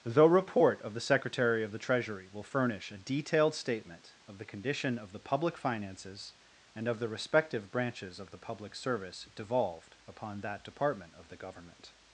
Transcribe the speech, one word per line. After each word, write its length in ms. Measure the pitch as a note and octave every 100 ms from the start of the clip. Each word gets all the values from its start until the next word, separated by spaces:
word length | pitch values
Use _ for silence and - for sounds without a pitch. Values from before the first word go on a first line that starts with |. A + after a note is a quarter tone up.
The 240 | A#2+ A#2+ D#3+
report 540 | F3+ F#3 B3+ C#3 G#2
of 140 | A2+
the 120 | A2 -
Secretary 560 | C3+ B2+ - A#2+ A2+
of 80 | G#2+
the 60 | G#2+
Treasury 500 | - B2+ A2 G2+ F#2
will 180 | G#2 G2+
furnish 420 | C#3 B2+ A2 -
a 80 | G2+
detailed 560 | F#2+ C#3 D3 D#3 D#3
statement 600 | D#3 - A2 F2+ E2+ - - -
of 80 | G2+
the 80 | G#2+
condition 520 | G#2 A2+ C#3+ C#3 A#2
of 140 | G#2
the 80 | G#2
public 380 | - C#3 E3 -
finances 760 | C3+ A2+ G2+ F#2+ F#2+ G2+ - - - - _
and 140 | A2 A2+
of 120 | A2+
the 100 | A#2
respective 600 | G#2+ - D#3 D#3 A#2+ G2+
branches 480 | B2+ B2 - F#2+ F2+
of 120 | F#2+
the 80 | F#2+
public 380 | - G#2 G2+ -
service 520 | C3+ A#2 F#2 - - -
devolved 640 | G#2 B2 G2+ E2 - - -
upon 320 | - A2 G2+
that 240 | G#2+ G2+
Department 520 | - - C#3+ G#2+ E2 E2+
of 100 | F2
the 80 | F2+
Government. 560 | F#2+ F2+ E2+ - - _ _